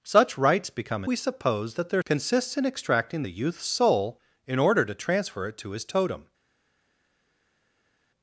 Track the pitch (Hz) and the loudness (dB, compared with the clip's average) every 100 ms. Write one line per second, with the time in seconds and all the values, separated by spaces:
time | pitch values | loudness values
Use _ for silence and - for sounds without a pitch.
0 | - 208 240 - 135 180 - - - 107 | 6 4 4 4 4 4 -2 -8 -4 -4
1 | 98 247 - 262 131 107 113 143 175 190 | -2 -2 -4 -2 -2 0 -4 -6 -2 -2
2 | - 147 - 247 247 - 262 - - 120 | 0 -2 2 0 0 -4 -4 -4 0 0
3 | - 165 117 87 143 - - - 240 113 | 0 -6 -6 -2 -4 -4 -8 2 4 4
4 | 101 - _ _ - 131 160 208 117 101 | 0 -8 _ _ -4 2 4 4 0 -4
5 | - 190 - 101 95 110 101 104 - 190 | -2 -2 -2 -6 -8 -8 -10 -10 -2 -2
6 | 185 95 - _ _ _ _ _ _ _ | 0 -4 -10 _ _ _ _ _ _ _
7 | _ _ _ _ _ _ _ _ _ _ | _ _ _ _ _ _ _ _ _ _
8 | _ _ | _ _